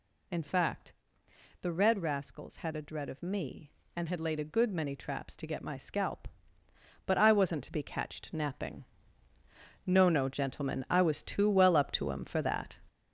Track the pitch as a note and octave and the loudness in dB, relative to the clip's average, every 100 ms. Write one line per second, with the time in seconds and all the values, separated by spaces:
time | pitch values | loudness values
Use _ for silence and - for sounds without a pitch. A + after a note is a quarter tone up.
0 | _ _ _ E3+ D#3 F3+ D#3 D#2 - _ | _ _ _ -6 -2 0 0 -4 -16 _
1 | _ _ _ - - _ F3 E3 G#3 G#3+ | _ _ _ -20 -20 _ -4 2 2 2
2 | E3+ C#3+ C#3+ - - - E3 D#3 D3 D#3 | 0 -2 -6 -12 -12 -6 -6 -6 -6 -6
3 | C#3+ C3+ F3 G3+ D3 - D3 _ _ - | -6 -6 -4 -4 -4 -8 -18 _ _ -6
4 | E3 E3+ D#3+ D#3 D3+ A3 A#3 F3+ D3 C#3 | -4 -2 -2 -2 0 0 2 0 -4 -6
5 | - C3+ - - D#3 D#3 D#3 C3+ - G3+ | -6 -6 -8 -10 -8 -6 -6 -8 -4 -2
6 | F#3 A#2 - - - _ _ _ - - | -2 -4 -12 -16 -20 _ _ _ -20 -12
7 | - F#3 A3 G#3 F#3+ D#3 - D#3 - - | -2 4 6 6 4 0 -4 -6 -4 -6
8 | - - - D#3 D3+ - - - - _ | -6 -8 -8 -2 -2 -4 -8 -8 -16 _
9 | _ _ _ _ _ - - - - F#3 | _ _ _ _ _ -20 -20 -10 2 6
10 | F#3 D#3 C3+ - C#3 - C#3 C3 - F#3 | 6 4 2 0 -2 -2 -2 -2 2 4
11 | F3 D3+ - - G#3 F#3+ F#3 E3+ E3 - | 4 2 -2 0 4 6 6 6 2 -2
12 | C#3+ C#3 - D#3+ C#3+ G1+ - - - _ | -2 -2 -4 -2 0 -2 -6 -14 -20 _
13 | _ | _